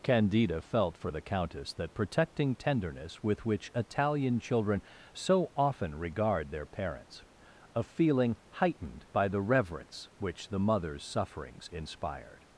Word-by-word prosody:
Candida 110 - +4
felt - - +1
for - - -5
the - - -6
Countess 70 - -3
that - - -6
protecting 160 -5 +1
tenderness 90 - -2
with 105 0 0
which 105 -2 -1
Italian 135 +1 +2
children 105 -4 +1 0.3
so 185 -4 +3
often 135 - +1
regard 85 0 0
their 75 0 -7
parents, - - -7 0.5
a 115 - +1
feeling 130 -8 +3 0.2
heightened 160 - -1
by 100 - +4
the 100 +1 0
reverence 100 -7 0
which - - -6
the 95 - -3
mother's 95 -8 +1
sufferings - - -5
inspired. 75 -1 -9
110 Hz, 135 wpm, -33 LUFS, 85-135 Hz, 0.5 s, Candida